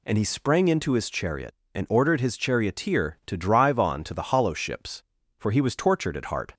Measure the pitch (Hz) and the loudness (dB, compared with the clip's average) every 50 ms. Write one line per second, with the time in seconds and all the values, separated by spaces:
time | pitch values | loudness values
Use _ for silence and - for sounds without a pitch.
0 | _ - 110 107 107 - - - _ 139 151 175 190 175 160 156 - 147 127 117 | _ 0 0 0 0 0 -4 -4 _ 2 2 4 4 4 2 2 2 2 0 0
1 | 101 - - - 104 87 76 67 64 57 _ _ _ _ _ 92 90 - 104 117 | 0 -2 -6 -6 -4 -4 -6 -6 -10 -12 _ _ _ _ _ -8 -4 2 2 4
2 | 139 156 165 135 127 127 107 - - - 127 120 110 98 - - - 208 180 123 | 4 4 2 0 0 -2 -2 -4 -2 0 2 2 2 0 -2 -4 -4 -2 0 0
3 | 80 76 - _ _ - - 85 82 95 110 120 131 143 139 117 101 85 69 71 | 0 -2 -6 _ _ -8 -8 -4 0 4 4 6 6 4 4 2 2 0 0 -4
4 | 78 - 82 - - - - 131 120 92 76 - - - 60 - _ - - - | -6 -8 -8 -8 -4 0 2 2 2 2 -2 -4 -6 -8 -8 -10 _ -16 -16 -16
5 | _ _ _ _ _ _ _ _ - 110 107 139 139 123 - - - 185 190 - | _ _ _ _ _ _ _ _ -4 0 0 2 0 0 -2 0 0 0 0 2
6 | - 92 71 71 - - 76 67 - - - | -2 -6 -6 -6 -6 -6 -6 -6 -6 -8 -14